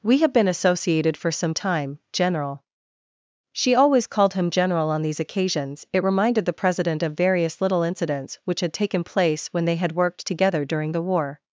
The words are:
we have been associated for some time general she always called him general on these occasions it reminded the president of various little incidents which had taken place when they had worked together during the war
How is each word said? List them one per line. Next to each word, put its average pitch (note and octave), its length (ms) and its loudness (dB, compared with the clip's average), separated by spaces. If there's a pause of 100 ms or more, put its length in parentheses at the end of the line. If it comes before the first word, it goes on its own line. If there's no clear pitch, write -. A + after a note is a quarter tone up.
we A#3 160 4
have D4+ 140 2
been G#3+ 140 4
associated E3+ 680 0
for - 160 -4
some E3 220 -4
time D3 460 -4 (120)
general D3+ 520 -2 (880)
she B3 220 2
always C4+ 320 4
called G3 260 2
him F#3 160 0
general F3 400 0
on D#3 140 0
these D#3 160 -2
occasions D3+ 720 -4
it F#3 100 0
reminded G3 440 2
the F3 80 0
president F3 500 0
of D3+ 140 -4
various F3 420 0
little F#3 240 0
incidents D3+ 640 -4
which F3+ 160 -2
had E3+ 100 -2
taken G3 320 -2
place E3 440 0
when E3+ 180 -2
they E3+ 100 2
had E3 160 -2
worked F3 340 -2
together F3+ 380 0
during D#3 300 -2
the E3+ 80 -2
war D#3+ 400 -2 (120)